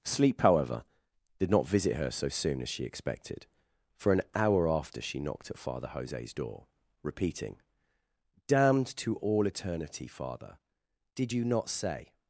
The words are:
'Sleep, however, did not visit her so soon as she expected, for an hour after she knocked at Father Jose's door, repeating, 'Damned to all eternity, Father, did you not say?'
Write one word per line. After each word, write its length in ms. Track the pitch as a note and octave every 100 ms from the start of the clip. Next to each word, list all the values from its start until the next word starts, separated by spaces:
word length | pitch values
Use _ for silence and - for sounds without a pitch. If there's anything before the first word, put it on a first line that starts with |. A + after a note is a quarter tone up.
'Sleep, 380 | - - C#3 -
however, 420 | G2 E2 B1+ A1+ - _ _ _ _ _
did 100 | F2
not 160 | G2+
visit 300 | C#2 G2+ F2+
her 160 | C2 C#2
so 180 | - C#2
soon 320 | - E2 C2+
as 80 | B1
she 140 | -
expected, 640 | B1 - - - - - - _ _ _ _
for 160 | _ G2+
an 100 | F#2+ -
hour 320 | G#2+ G#2+ G2 E2
after 340 | D#2+ C#2+ A#1
she 180 | - C2+
knocked 300 | C#2+ - -
at 80 | -
Father 300 | - B1 B1
Jose's 460 | C#2+ B1+ C2 A#1
door, 360 | - A#1+ G1+ _ _ _ _
repeating, 580 | D2 - F2+ - G#1 G1+ _ _ _ _ _ _ _ _ -
'Damned 400 | C#3 C#3 C3+ B2+ -
to 200 | - A2
all 300 | G#2 G#2+ G2+
eternity, 600 | - F#2+ E2+ D2+ - B1
Father, 520 | - C2 A#1+ G1+ - _ _ _ _ _
did 200 | - B2
you 120 | B2
not 260 | A#2+ A#2 -
say?' 420 | - G2 C#2 - _